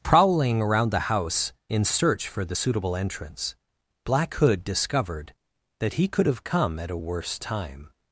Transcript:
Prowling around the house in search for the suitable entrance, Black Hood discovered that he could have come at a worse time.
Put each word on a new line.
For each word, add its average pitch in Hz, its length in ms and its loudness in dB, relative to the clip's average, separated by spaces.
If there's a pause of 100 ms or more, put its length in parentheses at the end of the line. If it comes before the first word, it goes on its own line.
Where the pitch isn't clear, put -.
Prowling 156 580 4
around 107 300 2
the 95 160 0
house 95 460 -2 (160)
in 107 160 2
search - 420 0
for - 160 -6
the 87 120 -4
suitable 95 420 0
entrance, 92 600 -6 (500)
Black 143 300 0
Hood 104 300 4
discovered 90 680 -4 (460)
that 110 160 -2
he 180 120 2
could 190 200 2
have 127 160 -2
come 101 360 -2
at 85 120 -6
a 87 60 -4
worse 85 420 -6
time. 78 540 -8 (200)